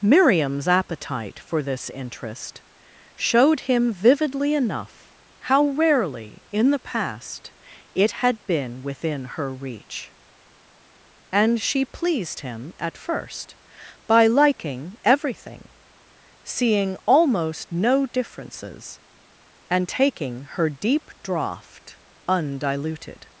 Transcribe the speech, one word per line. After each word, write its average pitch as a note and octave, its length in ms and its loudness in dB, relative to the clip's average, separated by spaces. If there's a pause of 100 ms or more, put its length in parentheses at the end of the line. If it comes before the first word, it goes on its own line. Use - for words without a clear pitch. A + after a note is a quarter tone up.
Miriam's F3+ 640 4
appetite D#3 680 -2
for - 240 -4
this C3 300 -4
interest - 720 -10 (520)
showed C4+ 460 4
him A#3+ 320 2
vividly C#4 600 2
enough F#3+ 580 -4 (240)
how C#4+ 300 2
rarely A3 760 0 (100)
in A3+ 200 4
the C#4+ 80 0
past - 760 -8 (400)
it G3 200 2
had - 340 0
been C3 340 -2
within C#3 440 -4
her C3 300 -6
reach; - 600 -12 (1160)
and A3 300 2
she C4+ 240 -2
pleased D4+ 540 -4
him B2 400 -8
at - 180 -6
first - 600 -8 (500)
by A3+ 180 6
liking A3 760 0
everything, A#3+ 680 0 (760)
seeing G3+ 640 0
almost A3+ 680 2
no B3 360 2
differences - 920 -10 (720)
and F3+ 180 2
taking C#3 580 -2 (100)
her E3 120 2
deep G#3+ 440 -2 (100)
draught B2+ 760 -6 (280)
undiluted. D3 1000 -2 (120)